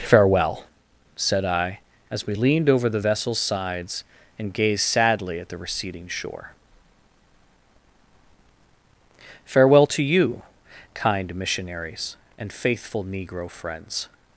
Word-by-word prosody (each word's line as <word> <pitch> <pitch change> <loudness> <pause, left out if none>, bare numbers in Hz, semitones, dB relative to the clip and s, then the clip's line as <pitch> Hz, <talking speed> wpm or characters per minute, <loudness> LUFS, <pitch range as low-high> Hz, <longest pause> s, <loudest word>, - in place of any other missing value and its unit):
"Farewell," 95 -2 +5 0.5
said 95 -1 +1
I, 90 +2 -1 0.3
as - - -6
we 105 - -3
leaned 140 +8 +2
over 125 -3 +5
the 110 -1 -2
vessel's 105 +2 0
sides 90 -3 -3 0.4
and 105 -3 -7
gazed 105 0 +2
sadly 110 -7 +2
at 90 - -14
the 90 - -10
receding 90 0 -7
shore - - -8 2.9
"farewell 145 +2 +8
to 150 - 0
you, 145 -5 +2 0.5
kind 95 -5 -1
missionaries 90 -3 -5 0.2
and 100 - -10
faithful 115 -3 -3
negro 90 -2 -9
friends." - - -7
100 Hz, 110 wpm, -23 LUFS, 90-115 Hz, 2.9 s, farewell